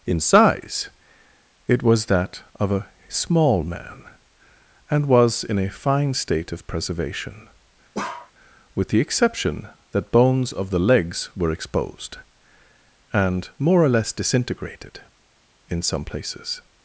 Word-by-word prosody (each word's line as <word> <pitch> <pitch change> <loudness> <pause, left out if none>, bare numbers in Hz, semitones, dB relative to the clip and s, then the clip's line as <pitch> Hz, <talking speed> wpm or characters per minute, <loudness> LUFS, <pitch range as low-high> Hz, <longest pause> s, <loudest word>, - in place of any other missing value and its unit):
In 85 - 0
size 80 - +4 0.8
it 125 +1 +2
was 115 -1 +4
that 90 -1 -1
of 100 -1 -2
a 100 0 -2 0.2
small 150 - +2
man, 85 +3 -11 0.9
and 150 -1 +1
was 120 -3 +5
in 110 - -3
a 95 0 -1
fine 140 +4 0
state 80 -10 -2
of 85 - -10
preservation, 85 0 -6 1.3
with - - -2
the - - +3
exception - - 0 0.2
that - - -3
bones 130 +1 +4
of 95 0 -6
the 90 - 0
legs 90 -3 +2
were 85 -3 0
exposed, 80 - -6 0.9
and 90 -2 0
more 170 +4 +5
or - - +5
less 115 -4 +1
disintegrated, 125 -1 -3 0.7
in 85 -1 -4
some - - -1
places. - - -7
110 Hz, 125 wpm, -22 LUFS, 90-130 Hz, 1.3 s, was